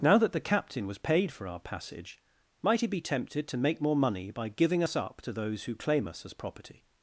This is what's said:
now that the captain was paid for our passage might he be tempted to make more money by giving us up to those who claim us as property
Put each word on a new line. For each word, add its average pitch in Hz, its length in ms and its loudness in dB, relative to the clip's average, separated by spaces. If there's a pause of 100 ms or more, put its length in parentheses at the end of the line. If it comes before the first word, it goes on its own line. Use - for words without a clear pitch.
now 165 140 8
that 220 140 4
the 165 80 -2
captain - 480 -2
was 101 100 -6
paid 175 340 2
for - 160 -10
our 87 120 -8
passage - 600 -12 (440)
might 226 180 4
he 233 60 0
be 180 140 -2
tempted 147 460 -2
to - 100 -4
make 139 220 2
more 151 160 2
money 104 360 2
by 113 180 -4
giving 165 340 2
us 165 140 0
up 110 280 -4
to 120 100 -6
those 107 320 -4
who 117 100 -4
claim 147 320 0
us - 180 -10
as 87 80 -12
property - 520 -12 (180)